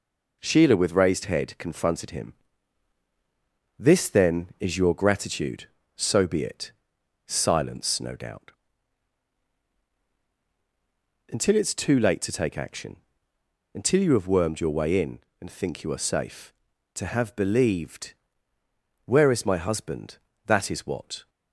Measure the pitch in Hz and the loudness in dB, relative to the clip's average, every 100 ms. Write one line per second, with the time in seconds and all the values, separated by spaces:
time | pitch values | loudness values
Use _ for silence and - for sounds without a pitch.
0 | _ _ _ _ - 156 160 98 87 87 | _ _ _ _ 0 4 6 6 4 4
1 | 95 92 - 80 67 - 85 78 85 85 | 4 2 -2 -4 -4 -8 -10 -4 -2 -2
2 | - 78 55 _ _ _ _ _ _ _ | -8 -12 -14 _ _ _ _ _ _ _
3 | _ _ _ _ _ _ _ _ 110 180 | _ _ _ _ _ _ _ _ 4 4
4 | - 107 90 85 87 - 92 85 90 80 | 4 4 4 2 -6 -8 -6 0 0 2
5 | 101 98 - - 71 58 - _ _ - | 2 0 -4 -6 -6 -8 -16 _ _ -8
6 | - 107 90 82 62 - - _ _ _ | 0 2 2 -2 -4 -10 -18 _ _ _
7 | _ _ - - - 82 64 60 - - | _ _ -8 -2 0 0 -2 -8 -6 -6
8 | 60 64 57 50 - _ _ _ _ _ | -8 -10 -14 -14 -20 _ _ _ _ _
9 | _ _ _ _ _ _ _ _ _ _ | _ _ _ _ _ _ _ _ _ _
10 | _ _ _ _ _ _ _ _ _ _ | _ _ _ _ _ _ _ _ _ _
11 | _ _ _ 120 - 214 196 - - 135 | _ _ _ -2 2 2 2 -4 2 4
12 | 104 85 - - 78 78 - - 52 50 | 4 2 -4 -4 -4 -4 -10 -12 -14 -18
13 | _ _ _ _ _ _ _ - - 185 | _ _ _ _ _ _ _ -8 0 2
14 | 190 120 90 95 82 80 82 76 78 95 | 4 2 4 2 2 -2 -2 -2 0 0
15 | 73 60 _ _ 87 - 92 73 80 67 | -2 -8 _ _ -18 -8 -8 -6 -8 -6
16 | - 80 62 - - _ _ _ _ - | -4 -4 -6 -14 -20 _ _ _ _ -12
17 | 95 110 117 - 98 113 123 90 76 - | -6 -4 -4 -4 0 2 2 0 -6 -14
18 | - _ _ _ _ _ _ _ _ _ | -20 _ _ _ _ _ _ _ _ _
19 | - 131 147 120 104 92 87 110 - 64 | 0 4 4 2 0 -2 -2 -6 -6 -12
20 | 52 - _ _ - 104 - 80 - 67 | -12 -20 _ _ 0 0 0 -8 -6 -8
21 | - - _ _ _ | -10 -18 _ _ _